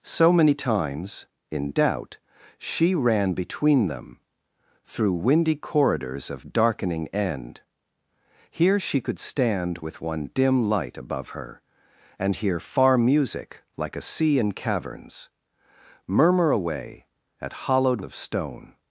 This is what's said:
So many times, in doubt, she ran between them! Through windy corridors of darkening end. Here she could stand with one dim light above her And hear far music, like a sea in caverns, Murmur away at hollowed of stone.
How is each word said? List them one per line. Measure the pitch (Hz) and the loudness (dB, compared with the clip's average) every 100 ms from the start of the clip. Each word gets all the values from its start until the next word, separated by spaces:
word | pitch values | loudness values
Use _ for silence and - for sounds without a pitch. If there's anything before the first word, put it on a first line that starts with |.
So | - - 170 | -8 4 6
many | 180 156 | 8 6
times, | 143 131 107 73 69 98 - - _ _ | 4 0 0 0 -4 -8 -10 -16 _ _
in | 76 71 | -4 -2
doubt, | 101 147 65 55 - _ _ - _ | 0 0 0 -8 -18 _ _ -20 _
she | - - 170 | -10 0 2
ran | 180 120 110 95 | 2 2 4 2
between | 82 87 - 151 139 92 | 0 -4 0 2 4 2
them! | 64 57 62 _ _ _ _ _ _ | -2 -10 -18 _ _ _ _ _ _
Through | _ - 107 | _ -2 0
windy | 87 101 160 160 | 2 2 2 2
corridors | 151 - 151 131 78 65 67 - | -2 -2 2 2 2 -4 -8 -8
of | 69 - | -10 -4
darkening | - 113 - 95 82 78 | 0 0 0 -2 -2 -2
end. | 104 98 69 60 55 _ _ _ _ _ _ _ _ _ | -2 -2 -2 -8 -16 _ _ _ _ _ _ _ _ _
Here | - 175 196 | 0 2 2
she | - 135 | 0 -2
could | - 95 | -2 -6
stand | - - 123 98 87 87 | -4 0 2 2 -2 -4
with | 80 - | -8 -6
one | 82 80 71 | -6 -4 -4
dim | - 131 131 107 | 0 2 2 2
light | 104 65 - | 0 -2 -10
above | 65 69 67 | -8 -6 -6
her | 73 60 57 _ _ _ _ _ - | -10 -12 -14 _ _ _ _ _ -4
And | 95 | -4
hear | 95 104 85 | 0 0 -2
far | - - 131 127 | -2 2 4 4
music, | 117 151 135 - - - _ - | 4 2 0 -4 -10 -18 _ -6
like | 78 | -6
a | 76 | -6
sea | - - 156 139 | -8 -2 2 2
in | 104 | 0
caverns, | - 120 98 67 55 58 - - _ _ _ _ _ - - - | -2 -2 -2 -4 -12 -14 -16 -18 _ _ _ _ _ -20 -20 0
Murmur | 101 165 180 165 | 4 4 4 2
away | 120 85 73 58 57 _ _ _ _ | 2 0 -4 -8 -14 _ _ _ _
at | 69 - - | -10 -8 0
hollowed | 131 131 120 | 2 2 0
of | 92 | -6
stone. | - - 101 76 60 52 _ _ | -10 -4 -4 -4 -8 -18 _ _